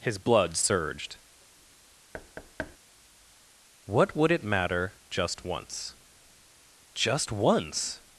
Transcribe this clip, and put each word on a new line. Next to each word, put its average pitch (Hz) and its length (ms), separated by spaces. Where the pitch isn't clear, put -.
His 110 160
blood 95 400
surged. 78 600
What 139 300
would 160 160
it 170 100
matter 92 520
just - 340
once? - 520
Just 120 400
once! 101 680